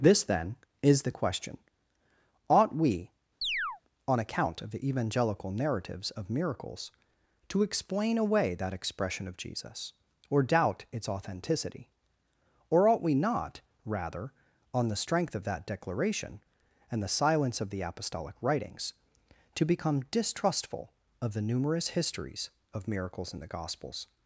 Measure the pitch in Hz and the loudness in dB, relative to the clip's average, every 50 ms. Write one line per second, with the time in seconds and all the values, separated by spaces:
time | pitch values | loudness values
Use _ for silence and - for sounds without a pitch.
0 | 131 160 208 - - - 101 82 82 92 117 _ - _ _ _ - 143 143 139 | 10 10 8 8 4 2 0 0 0 -4 -8 _ -16 _ _ _ 6 6 6 6
1 | - 127 - - - 92 - - - - - - _ _ _ _ _ _ _ _ | 4 -2 -2 0 0 0 0 -2 -6 -10 -12 -14 _ _ _ _ _ _ _ _
2 | _ _ _ _ _ _ _ _ _ _ 151 190 220 - - 156 165 139 95 85 | _ _ _ _ _ _ _ _ _ _ 6 6 6 6 2 2 4 4 4 2
3 | 85 - _ _ _ _ _ _ 1077 1077 - - 1077 - 932 719 _ _ _ _ | -4 -10 _ _ _ _ _ _ -2 -2 -2 -2 -2 -4 -6 -10 _ _ _ _
4 | _ - 131 117 110 - - - 156 90 82 - 107 107 107 101 - 139 131 131 | _ 0 0 0 0 -2 0 0 0 0 -2 -6 -10 -8 -8 -4 -4 -2 0 0
5 | 117 110 - 127 120 110 101 - - 95 98 107 135 156 131 95 90 - 90 90 | -2 0 2 2 2 2 0 -4 -6 -6 -4 -2 0 0 0 -2 -4 -6 -10 -8
6 | 98 - - 110 101 90 110 143 180 165 120 - - - - - - - _ _ | -8 -8 -8 -8 -6 -4 -2 -2 -2 -2 -4 -6 -10 -12 -12 -12 -12 -14 _ _
7 | _ _ _ _ _ _ _ _ _ _ - 190 208 202 - - - - 190 202 | _ _ _ _ _ _ _ _ _ _ 0 0 0 0 0 -4 -4 -2 -2 0
8 | 214 226 226 226 220 208 214 214 160 98 90 87 95 92 95 92 - - - - | 0 2 2 2 2 4 4 2 2 2 0 -2 -2 -4 -4 -4 -6 -8 -2 -2
9 | 98 92 - - 95 92 92 - - - - - - - 110 - - - _ _ | -2 -2 -2 -6 -8 -10 -10 -10 -12 -10 -10 -10 -10 -10 -12 -12 -12 -12 _ _
10 | _ _ _ _ _ _ 143 143 139 120 160 165 156 113 92 - - _ - 113 | _ _ _ _ _ _ 2 2 4 6 4 4 4 4 2 -2 -10 _ -8 -6
11 | - - 98 95 - - 95 92 - - 165 151 - 92 - - - _ _ _ | -4 -4 -4 -4 -6 -8 -10 -8 -2 -2 -2 -2 -2 -6 -8 -10 -18 _ _ _
12 | _ _ _ _ _ _ _ _ _ _ _ _ _ _ 156 170 196 220 233 - | _ _ _ _ _ _ _ _ _ _ _ _ _ _ 4 6 6 6 4 4
13 | - 165 143 131 175 226 240 117 78 - - - _ _ _ _ _ 107 107 95 | 2 2 2 4 2 2 0 -2 -4 -6 -12 -16 _ _ _ _ _ -4 -4 -4
14 | 87 80 - 85 104 131 _ _ _ _ _ _ _ _ - 127 120 113 104 - | -4 -6 -6 -8 -10 -10 _ _ _ _ _ _ _ _ -2 0 0 0 0 -2
15 | - - 170 175 175 - - 104 95 107 98 92 98 - 107 - - 95 90 107 | -2 0 0 0 0 -2 -4 -6 -4 -4 -4 -4 -4 -8 -8 -6 -6 -6 -4 -2
16 | 170 220 202 - - - - 101 _ _ _ _ _ _ _ _ _ _ 120 110 | -2 -2 -2 -4 -8 -10 -12 -16 _ _ _ _ _ _ _ _ _ _ -4 -2
17 | 101 95 - - 143 151 160 156 143 123 110 - 110 98 101 98 90 85 - - | 0 0 0 2 4 4 4 4 2 0 0 -2 -4 -4 -4 -4 -4 -6 -6 -8
18 | - - - 85 80 85 - _ 110 127 151 139 - - - - - - - _ | -8 -8 -6 -6 -8 -8 -10 _ 0 2 2 2 -2 -6 -8 -8 -8 -8 -8 _
19 | _ _ _ _ _ _ - _ _ _ _ - 165 156 175 - - 160 147 139 | _ _ _ _ _ _ -20 _ _ _ _ 0 2 2 2 2 2 2 2 2
20 | 127 _ - 233 214 - - - - 196 - - - - - - - - _ _ | 0 _ -2 0 0 0 -2 2 2 2 2 2 -4 -4 -10 -10 -10 -12 _ _
21 | _ _ _ _ - 117 101 107 104 107 120 127 135 147 160 170 - - - 175 | _ _ _ _ -4 -2 0 0 0 2 2 2 2 2 0 0 -2 0 0 0
22 | 160 - - - 78 67 - - - - _ _ _ _ - 110 92 113 107 95 | 0 0 -2 -4 -8 -8 -8 -8 -10 -10 _ _ _ _ -10 -6 -4 -2 -2 -2
23 | 92 90 - - 90 - - 80 78 - - 87 82 80 - - - 67 - - | -2 -4 -4 -6 -8 -6 -8 -10 -8 -8 -8 -6 -6 -6 -8 -8 -8 -10 -10 -10
24 | - _ _ _ _ | -12 _ _ _ _